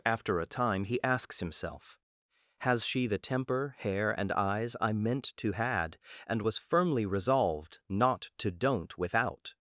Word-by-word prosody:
After 115 -6 +1
a 80 - -2
time 110 -5 0
he 120 +5 -2
asks 125 0 +2
himself, 85 -3 -5 0.6
"Has 125 -3 +2
she 125 -1 +2
the 100 -5 0
temper, 130 +1 -1
hair, 105 0 0
and 100 -2 -1
eyes 105 +4 +1
I 110 - +2
meant 115 +5 -1
to 105 -3 -1
had, 100 -9 -1 0.3
and 115 -2 -1
was 110 +1 +1
firmly 165 -10 +2
resolved 100 - +1
not 125 +7 +2
to 105 - 0
don't 85 - -1
without?" - - -1
110 Hz, 155 wpm, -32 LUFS, 100-125 Hz, 0.6 s, asks